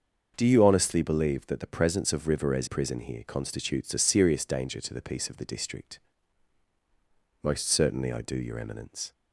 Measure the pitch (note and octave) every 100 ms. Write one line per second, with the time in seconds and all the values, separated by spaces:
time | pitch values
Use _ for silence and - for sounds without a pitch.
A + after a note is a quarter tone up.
0 | _ _ _ - A#2+ B2 G2+ F#2+ - F2
1 | D#2+ D#2 D2+ C#2 - - - - E2 F#2
2 | - D#2 D2+ D2+ C#2+ C2 B1+ - C2+ B1
3 | A1+ A1+ - C#2 C2+ - - C2+ - C#2+
4 | - G#2 F2+ C#2+ - C2+ C2 - - A#1+
5 | - C2 - - - - - - - -
6 | _ _ _ _ _ _ _ _ _ _
7 | _ _ _ _ C#2+ D2 - - D2+ C2
8 | B1+ A#1 A1+ B1+ A#1+ A1+ A1 A1 A1+ -
9 | - _ _